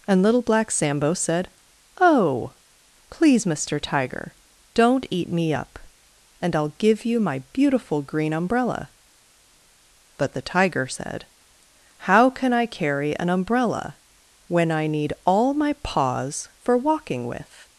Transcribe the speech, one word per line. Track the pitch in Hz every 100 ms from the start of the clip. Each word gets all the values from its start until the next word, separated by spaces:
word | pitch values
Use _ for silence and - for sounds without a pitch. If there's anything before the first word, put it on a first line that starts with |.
| -
And | 190
Little | 202 247
Black | 240 220 220
Sambo | - 147 143 147
said, | - - 170 185 _ _ _ _ -
"Oh! | 359 285 170 123 123 _ _ _ _ _ _
Please | - 320 240
Mister | 180 151 - 147
Tiger, | - 147 127 50 50 _ _ _ _
don't | - 233 262 -
eat | 180 -
me | 170 160
up, | 143 - - - _ _ _ _ _
and | 180 160
I'll | 151 -
give | 214 220
you | 226 233
my | 190 135 -
beautiful | - 285 269 - 147
Green | 139 156 156
Umbrella." | 156 180 240 240 - - _ _ _ _ _ _ _ _ _ _ _ _ -
But | 139
the | -
Tiger | - 180 190 131 131
said, | - - - - _ _ _ _ _ _ _ -
"How | 202 254
can | 254 262
I | 240 233
carry | - 151 143 147 -
an | 175
umbrella, | 185 185 240 233 131 - - _ _ _ _ _
when | 175 165
I | 156 156
need | 151 147 - -
all | 190 254
my | 294 294 285
paws | - - 131 123 131 - - _
for | - 247
walking | 285 311 - 123 120
with?" | - - - -